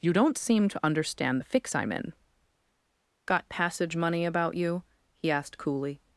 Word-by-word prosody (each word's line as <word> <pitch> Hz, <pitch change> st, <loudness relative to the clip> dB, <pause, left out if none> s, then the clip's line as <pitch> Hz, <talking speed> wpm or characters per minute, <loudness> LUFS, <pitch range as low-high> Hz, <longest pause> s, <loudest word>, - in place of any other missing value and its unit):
You 170 Hz, -, +3 dB
don't 260 Hz, -, +5 dB
seem 220 Hz, -4 st, +4 dB
to 180 Hz, -, -3 dB
understand 155 Hz, -4 st, +1 dB
the -, -, -4 dB
fix 260 Hz, -, 0 dB
I'm -, -, 0 dB
in." -, -, -6 dB, 1.1 s
"Got -, -, +1 dB
passage 170 Hz, -1 st, -1 dB
money 170 Hz, 0 st, +1 dB
about 170 Hz, -1 st, +1 dB
you?" 175 Hz, 0 st, -1 dB, 0.3 s
he 160 Hz, -, -2 dB
asked 145 Hz, -1 st, -2 dB
coolly. 140 Hz, -1 st, -3 dB
170 Hz, 165 wpm, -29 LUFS, 155-175 Hz, 1.1 s, don't